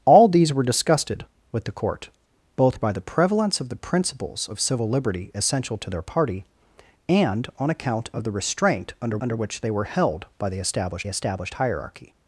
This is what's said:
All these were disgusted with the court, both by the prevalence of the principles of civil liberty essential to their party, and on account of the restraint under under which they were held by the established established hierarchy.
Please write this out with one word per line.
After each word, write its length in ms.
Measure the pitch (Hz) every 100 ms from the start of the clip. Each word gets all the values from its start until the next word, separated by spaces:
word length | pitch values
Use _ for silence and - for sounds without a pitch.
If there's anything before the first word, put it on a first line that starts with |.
All 240 | - 175 226
these 260 | 175 160
were 100 | 135
disgusted 600 | 123 - - 151 - 101 - _ _
with 140 | 113
the 60 | -
court, 380 | - 101 - - _ _ _ _
both 240 | - 131 -
by 120 | 110
the 140 | 101
prevalence 560 | - - 180 214 214 -
of 80 | 127
the 60 |
principles 760 | - - 180 180 131 85 - -
of 100 | 104
civil 300 | - 127 113
liberty 400 | 120 113 90 85
essential 420 | 104 - 135 120 110
to 140 | -
their 100 | 87
party, 440 | - 165 147 95 - _ _ - _ _ -
and 400 | 190 156 104 - -
on 100 | 139
account 400 | 160 135 113 117
of 120 | 120
the 80 | 110
restraint 600 | 101 - - 196 110 87 -
under 160 | 117 107
under 160 | 123
which 260 | 113 107 -
they 100 | 117
were 140 | 104
held 420 | 104 - 160 78 - _
by 100 | 101
the 100 | 95
established 500 | 92 - 90 87 101
established 480 | 95 120 107 90
hierarchy. 600 | - 131 80 60 - - _